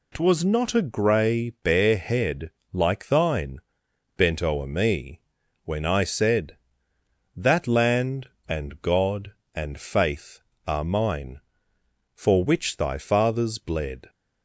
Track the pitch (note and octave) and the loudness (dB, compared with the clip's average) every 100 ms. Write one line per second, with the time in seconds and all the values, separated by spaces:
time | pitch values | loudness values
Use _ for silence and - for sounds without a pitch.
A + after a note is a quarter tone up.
0 | _ - F3 E3 F3+ A3+ A#3+ A#3 D3+ - | _ 0 2 4 2 0 2 0 -2 0
1 | G#2 A2 A2 A#2 A#2 - E2+ E2+ G#2+ G#2+ | 2 4 2 0 -4 -4 2 4 4 2
2 | - B2 F#2+ C#2 D#2+ _ _ F#2 E2+ G2+ | 0 -2 -2 -4 -10 _ _ 0 0 0
3 | - D3 E3+ B2 C#2 C2+ _ _ _ _ | 0 2 2 -2 -4 -10 _ _ _ _
4 | _ - F2 D#2+ E2 D2 C#2 D#2 A2+ E2 | _ 0 0 2 -2 -2 -4 0 0 0
5 | C2 - _ _ _ _ - D2+ D#2 F#2+ | -6 -18 _ _ _ _ -8 -4 0 0
6 | F#2+ - A2 A#2 D#2 - _ _ _ _ | 0 0 2 2 -2 -18 _ _ _ _
7 | _ _ _ - A2 E3 - A#2 A#2+ B2 | _ _ _ -2 0 0 2 2 2 2
8 | B2+ C3+ C3 _ - D#2+ D2 D2 E2+ F2+ | -2 -6 -10 _ -6 -6 -6 -6 0 2
9 | F#2+ G2+ G2 _ _ - D2+ C#2+ - G#2+ | 2 -2 -10 _ _ -8 -8 -8 -2 0
10 | E2+ D2 - - _ _ - D2+ D#2+ G2+ | 0 -2 -12 -20 _ _ -6 -4 -2 0
11 | A2 D2+ C2 C2 _ _ _ _ _ _ | 0 -4 -8 -16 _ _ _ _ _ _
12 | _ _ - F#2+ F2+ E3+ - - C#2+ C2+ | _ _ 2 2 2 0 -2 -4 -4 -4
13 | - G#2 A2 A2+ A#2 A2 - D#2+ C#2+ B1+ | 0 2 2 0 -4 -6 -4 -4 -4 -8
14 | - _ _ _ | -16 _ _ _